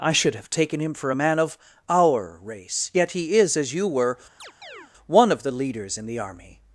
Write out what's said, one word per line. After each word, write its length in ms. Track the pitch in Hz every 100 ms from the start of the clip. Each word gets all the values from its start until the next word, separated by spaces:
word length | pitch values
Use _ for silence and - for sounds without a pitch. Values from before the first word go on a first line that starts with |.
"I 100 | 156
should 200 | 156 165
have 160 | 113 -
taken 300 | - 156 151
him 160 | 156
for 160 | 151 139
a 100 | 131
man 200 | 151 160
of 180 | 160 - _ _ -
our 500 | 175 170 123 87 82
race, 480 | 98 107 92 - -
yet 180 | 180 175
he 260 | 185 160 214
is, 200 | 185 156
as 160 | 135
you 120 | 156 202
were, 320 | 131 123 123 - _ - _ 698 466 330 - -
one 260 | 180 233
of 120 | 143
the 80 | 139
leaders 440 | 123 135 113 98 110
in 120 | 110
the 100 | 117
army." 420 | 98 90 90 90 _